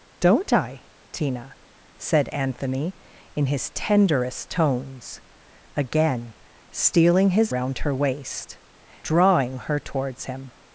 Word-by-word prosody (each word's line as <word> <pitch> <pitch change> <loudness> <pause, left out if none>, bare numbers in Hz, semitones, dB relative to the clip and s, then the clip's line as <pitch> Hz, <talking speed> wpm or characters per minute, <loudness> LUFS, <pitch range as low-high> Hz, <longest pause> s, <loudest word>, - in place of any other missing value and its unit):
'Don't 205 - +4
I, - - +1 0.3
Tina?' 135 -4 -5 0.4
said 150 -3 +2
Anthony 135 +4 -3 0.4
in 150 - +1
his 135 -1 -2
tenderest 165 -12 +1
tones, 135 -6 -2 0.6
again 130 -4 0 0.4
stealing 175 +3 +5
his 220 +4 +2
round 125 +1 -2
her 145 -3 -2
waist, 135 -1 -3 0.5
drawing 160 -7 +3
her 150 +3 -2
towards 135 -2 -5
him. 130 -1 -9
140 Hz, 105 wpm, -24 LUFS, 130-165 Hz, 0.6 s, stealing